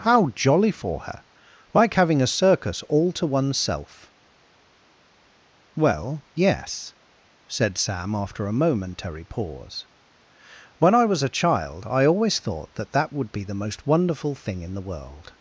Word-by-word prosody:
"How 230 Hz, -, +6 dB
jolly 155 Hz, -, +4 dB
for -, -, -6 dB
her. -, -, -12 dB, 0.5 s
Like 220 Hz, 0 st, +6 dB
having 165 Hz, -7 st, +4 dB
a 125 Hz, -, +2 dB
circus 185 Hz, -2 st, +2 dB
all 155 Hz, +4 st, +2 dB
to 170 Hz, 0 st, -2 dB
oneself." 135 Hz, -, -2 dB, 1.6 s
"Well, 140 Hz, -, 0 dB
yes," 185 Hz, +4 st, -1 dB, 0.5 s
said 105 Hz, -4 st, -1 dB
Sam 100 Hz, 0 st, -2 dB
after 105 Hz, +1 st, -5 dB
a 100 Hz, -, -4 dB
momentary 95 Hz, -, -2 dB
pause. 65 Hz, -2 st, -9 dB, 0.9 s
"When 175 Hz, +7 st, +6 dB
I 240 Hz, 0 st, +7 dB
was 195 Hz, -8 st, +1 dB
a 135 Hz, -, -1 dB
child 170 Hz, -1 st, 0 dB
I 135 Hz, +1 st, +2 dB
always 195 Hz, +5 st, +3 dB
thought -, -, -8 dB
that -, -, -8 dB
that 140 Hz, +2 st, +1 dB
would 135 Hz, -7 st, -6 dB
be 105 Hz, -1 st, -6 dB
the 100 Hz, 0 st, -8 dB
most 105 Hz, -1 st, -7 dB
wonderful 155 Hz, -1 st, +1 dB
thing 105 Hz, -9 st, -8 dB
in 90 Hz, +3 st, -10 dB
the 100 Hz, -1 st, -9 dB
world." 75 Hz, -5 st, -12 dB
135 Hz, 150 wpm, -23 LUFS, -, 1.6 s, I